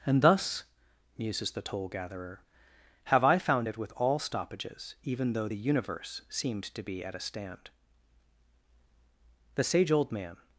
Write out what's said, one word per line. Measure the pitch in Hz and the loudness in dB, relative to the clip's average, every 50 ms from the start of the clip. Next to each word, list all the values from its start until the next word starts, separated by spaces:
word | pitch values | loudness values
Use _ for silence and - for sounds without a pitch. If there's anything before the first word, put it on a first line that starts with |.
| - | 2
"And | 143 135 135 131 | 4 4 8 8
thus," | 156 196 190 - - - - - _ _ _ _ _ _ _ _ _ _ | 8 6 6 0 -6 -8 -8 -10 _ _ _ _ _ _ _ _ _ _
muses | - 113 110 101 - 107 - | -6 -6 -4 -4 -4 -6 -6
the | - 107 | -6 -8
toll | - - - 101 95 | -6 -4 -4 -4 -4
gatherer, | 92 95 95 92 90 98 92 90 90 92 - _ _ _ _ _ _ _ _ _ _ _ _ _ | -4 -6 -8 -8 -8 -8 -10 -10 -10 -12 -16 _ _ _ _ _ _ _ _ _ _ _ _ _
"have | - 139 127 123 | 4 6 8 8
I | 135 165 | 8 6
found | 185 - - 143 123 117 | 6 4 2 2 2 2
it | 110 107 | -2 -4
with | 113 110 - - | -6 -8 -8 -2
all | - 123 127 143 151 | 0 2 2 2 0
stoppages, | - - - 104 87 - - 95 - - - - - - - _ | -2 -4 -4 -6 -6 -6 -10 -10 -10 -10 -10 -12 -16 -16 -18 _
even | - 143 127 120 131 123 | -6 -6 -2 0 0 0
though | 110 113 110 | 0 0 -2
the | 104 107 | -2 -4
universe | 101 104 135 147 131 107 - 85 82 - - - - - | -2 0 2 2 2 0 -2 -8 -8 -8 -12 -14 -14 -14
seemed | _ - - - 135 110 101 95 | _ -8 -4 -4 -2 -4 -4 -8
to | - _ - 95 | -8 _ -8 -8
be | - 95 92 92 | -6 -8 -6 -8
at | 95 95 | -8 -10
a | 90 | -8
stand." | - - - 107 101 95 90 - _ - _ _ _ _ _ _ _ _ _ _ _ _ _ _ _ _ _ _ _ _ _ _ _ _ _ _ _ _ _ _ _ - - _ _ _ - | -10 -8 -8 -8 -10 -10 -12 -14 _ -20 _ _ _ _ _ _ _ _ _ _ _ _ _ _ _ _ _ _ _ _ _ _ _ _ _ _ _ _ _ _ _ -20 -20 _ _ _ -4
The | - 131 | -2 0
sage | - - 175 185 151 156 | 2 2 2 4 4 2
old | 151 143 - | 2 2 0
man! | 113 104 92 85 85 - _ _ _ | -4 -8 -6 -8 -12 -18 _ _ _